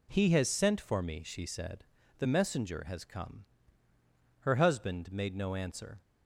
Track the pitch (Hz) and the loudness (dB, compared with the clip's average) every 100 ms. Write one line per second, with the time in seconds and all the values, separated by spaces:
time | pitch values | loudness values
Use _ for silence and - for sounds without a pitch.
0 | - - 202 165 127 - 202 208 - 101 | 0 4 6 6 4 2 2 2 0 -2
1 | 87 78 78 - 85 - 85 90 _ _ | -2 -6 -8 -8 -8 -6 -8 -10 _ _
2 | _ _ 131 156 196 - 101 80 78 90 | _ _ 0 2 2 -2 -4 -6 -6 -10
3 | - 95 87 104 101 _ _ _ _ _ | -8 -10 -8 -12 -20 _ _ _ _ _
4 | _ _ _ _ 139 131 170 127 101 87 | _ _ _ _ 0 4 4 4 -4 -6
5 | 87 98 101 95 95 95 92 - 104 104 | -6 -4 -4 -2 -4 -2 -4 -8 -14 -16
6 | _ _ | _ _